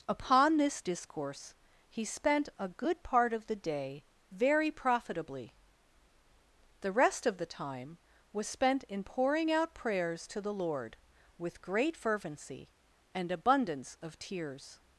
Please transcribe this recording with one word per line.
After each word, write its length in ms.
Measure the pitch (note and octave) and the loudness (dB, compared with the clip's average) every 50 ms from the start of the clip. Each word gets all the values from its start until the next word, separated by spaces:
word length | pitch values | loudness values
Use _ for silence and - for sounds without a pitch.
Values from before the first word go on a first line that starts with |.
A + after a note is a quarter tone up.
| _ | _
Upon 500 | - G3+ - - - C4 B3+ C#4 D#4 D#4+ | -4 -4 -4 2 6 8 8 8 8 6
this 240 | D4 C#4+ C#4+ - - | 6 4 2 0 -2
discourse 720 | - F#3 F3 - - _ - D#3 C#3+ C#3 C#3 - - - - _ _ _ _ _ _ _ | -4 -4 -4 -4 -6 _ -8 -6 -6 -6 -8 -12 -16 -18 -20 _ _ _ _ _ _ _
he 160 | - A#3 A3 | -6 -6 -6
spent 440 | - - - - D4 D4 D4 D4 - _ | -6 -6 -2 2 2 2 2 2 -2 _
a 100 | - G3 | -8 -8
good 360 | F#3+ F3+ - - D4+ F4+ - _ | -8 -6 -4 -2 -2 -2 -2 _
part 300 | - - A#3+ A#3+ A#3 A3+ | 2 4 4 4 4 0
of 140 | A3 G#3+ | -4 -4
the 80 | - A3 | -6 -8
day 500 | G3+ - E3 D3+ C#3+ C#3 C3+ C#3 C#3+ _ _ _ _ _ _ | -4 -4 -4 -4 -4 -4 -6 -10 -12 _ _ _ _ _ _
very 400 | F#3+ F#3 B3 C4+ D4+ D4+ D#4 D#4 | -2 2 4 4 4 4 2 0
profitably. 840 | D4+ - - C4 A#3+ A#3 - - - E3 D3+ - C#3 C3+ A#2 A#2 _ _ _ _ _ _ _ _ _ _ _ _ _ _ _ _ _ _ _ _ _ _ - _ _ _ | -2 -2 0 2 2 2 0 -6 -6 -6 -6 -6 -10 -10 -10 -12 _ _ _ _ _ _ _ _ _ _ _ _ _ _ _ _ _ _ _ _ _ _ -20 _ _ _
The 100 | - G3 | -6 0
rest 340 | F#3 A#3 D4 F#4 - - - | 4 6 4 4 4 2 -2
of 120 | B3+ G3 | -2 0
the 80 | F3 E3+ | 0 -8
time 540 | - - - D#3+ C#3 C3+ B2+ B2 D3 E3 - _ _ _ _ _ _ - | -8 -6 -8 -6 -6 -6 -8 -10 -12 -16 -18 _ _ _ _ _ _ -6
was 140 | G#3 G#3+ | -6 -6
spent 360 | - - - C4+ C4 C4+ C4+ - | -6 -2 2 2 2 2 0 -4
in 180 | - G3 G3+ F#3+ | -6 -8 -8 -8
pouring 480 | - - - B3+ C4+ D4 D#4+ E4 D#4 | -6 -2 0 0 2 2 2 2 2
out 240 | D#4 D#4+ E4 D#4+ _ | 2 2 0 -2 _
prayers 500 | - - A#3+ G#3 F#3 F3 E3+ E3 E3+ - | -6 -4 -2 0 0 0 0 -4 -6 -10
to 140 | - - G#3+ | -8 -8 -6
the 120 | F#3+ G#3 G#3 | -6 -4 -2
Lord 440 | G3 F3+ E3 D3+ C3+ A#2 A2 - - _ _ _ _ _ - _ | -2 0 0 0 -2 -4 -8 -12 -18 _ _ _ _ _ -20 _
with 240 | - E3+ F3 - - | -8 -8 -8 -8 -8
great 360 | - F#3 F#3+ G#3+ C4+ D#4+ D#4+ | -8 -2 0 0 0 0 -2
fervency 760 | - - A3+ G#3+ G3+ - E3 D3+ - - - C#3 C3 - _ _ _ _ _ _ _ _ _ _ | -2 -2 -2 -2 -2 -4 -10 -10 -12 -12 -14 -14 -14 -16 _ _ _ _ _ _ _ _ _ _
and 180 | F#3 F3+ E3+ | -6 -2 -2
abundance 680 | F3+ E3+ - A#3+ C4+ C#4 B3 F3+ D3+ C3+ B2 - - _ | -4 2 6 6 6 6 4 0 -2 -4 -6 -12 -14 _
of 160 | - D#3+ - _ | -12 -14 -12 _
tears. 600 | - - G3 F3+ D#3+ D3 C3 C#3+ - - - - _ _ _ | -10 -8 -6 -6 -6 -6 -8 -10 -14 -18 -20 -20 _ _ _